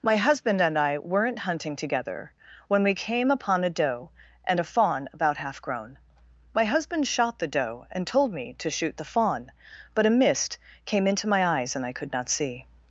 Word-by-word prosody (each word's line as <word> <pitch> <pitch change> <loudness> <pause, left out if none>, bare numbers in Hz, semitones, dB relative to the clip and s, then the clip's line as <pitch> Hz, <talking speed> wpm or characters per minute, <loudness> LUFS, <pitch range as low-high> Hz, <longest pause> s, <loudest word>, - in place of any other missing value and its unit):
My 220 -2 +5
husband 225 -3 +3
and 160 -3 +3
I 145 0 +2
weren't 200 +10 0
hunting 165 -8 -4
together, 135 - -4 0.4
when 200 0 +4
we 200 0 +4
came 240 +7 0
upon 195 -10 +2
a 180 - +2
doe 145 -4 -2 0.4
and 180 -1 +3
a - - +2
fawn 160 - +1
about 155 -2 +1
half 140 -1 -7
grown. 125 0 -7 0.6
My 225 - +4
husband 310 +3 0
shot 235 -1 +1
the 165 - -2
doe, 130 -5 -3
and 180 -1 -4
told 270 -3 +3
me 165 - -8
to 160 - -5
shoot 160 +1 -2
the 155 - -8
fawn, 190 - 0 0.4
but 215 0 +4
a - - +5
mist 265 +5 +3 0.3
came 200 -2 +1
into 195 +2 +1
my 195 -3 +4
eyes 135 -7 0
and 130 - -3
I 125 - -6
could 145 +1 -8
not 125 -1 -4
see. 130 -4 -1
180 Hz, 200 wpm, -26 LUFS, 145-220 Hz, 0.6 s, My